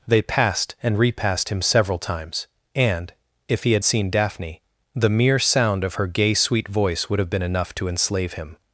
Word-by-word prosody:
They 115 -1 +5
passed - - 0
and 115 -4 0
repassed 110 -5 0
him 100 -3 -4
several 100 -1 +3
times, 80 -1 -6 0.3
and, 100 -10 0 0.3
if - - -2
he 120 - +3
had 105 -2 +1
seen 105 -5 +2
Daphne, 100 -5 -3 0.3
the 110 -2 +2
mere 125 +5 +3
sound 110 -8 +3
of 95 -2 -4
her 100 - -1
gay 105 +4 +1
sweet 110 0 +2
voice 100 -4 -1
would 100 0 -2
have 95 -4 -2
been 100 - -2
enough 90 0 -3
to 95 - -4
enslave 90 0 -1
him. 80 -1 -12
100 Hz, 190 wpm, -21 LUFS, 90-110 Hz, 0.3 s, They